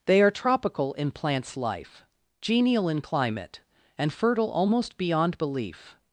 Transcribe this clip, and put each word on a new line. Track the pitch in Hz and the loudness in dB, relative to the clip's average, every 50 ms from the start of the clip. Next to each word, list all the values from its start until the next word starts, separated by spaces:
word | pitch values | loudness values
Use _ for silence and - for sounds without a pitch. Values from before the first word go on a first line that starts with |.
| _ | _
They | - 185 196 | 4 4 6
are | 202 202 | 6 4
tropical | 208 - - 254 254 254 - 196 - - 139 135 143 | 2 2 0 0 0 2 0 -4 -2 -2 -2 -2 -2
in | - 147 143 | -2 -4 -4
plants | - - - 151 139 131 120 - - | -4 -2 -2 -2 -2 -2 -4 -6 -6
life, | 135 123 113 101 87 69 - - - _ _ _ _ _ _ _ _ | -4 -2 -2 -2 -4 -8 -14 -20 -20 _ _ _ _ _ _ _ _
genial | - - 226 240 247 254 247 226 190 170 | -4 0 2 2 4 2 2 2 0 0
in | 156 151 | -2 -2
climate, | - - - 147 127 120 110 107 87 - - - _ _ _ _ _ _ _ | -4 -2 -2 0 0 0 -2 -6 -8 -12 -18 -20 _ _ _ _ _ _ _
and | - 147 156 | -4 -4 -4
fertile | - - - 233 240 220 220 220 | -2 0 0 0 2 0 -2 -2
almost | - 160 185 202 226 247 233 - - | 0 0 2 2 2 0 -2 -4 -6
beyond | - 185 170 165 156 165 175 170 | -6 -2 0 0 2 0 0 0
belief. | - 160 143 139 135 113 92 78 - - - - _ _ _ | -2 -4 -4 -2 -4 -6 -6 -8 -14 -20 -20 -20 _ _ _